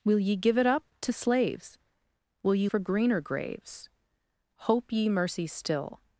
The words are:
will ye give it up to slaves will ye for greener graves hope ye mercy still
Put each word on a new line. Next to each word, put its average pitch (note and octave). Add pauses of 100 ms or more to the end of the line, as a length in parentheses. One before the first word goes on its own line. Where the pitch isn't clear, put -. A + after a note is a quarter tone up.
will G#3
ye G3+
give A3+
it B3
up C4 (180)
to B3
slaves - (640)
will G3
ye G3
for G3+
greener G3+
graves - (760)
hope A#3+
ye A3
mercy F3+
still - (180)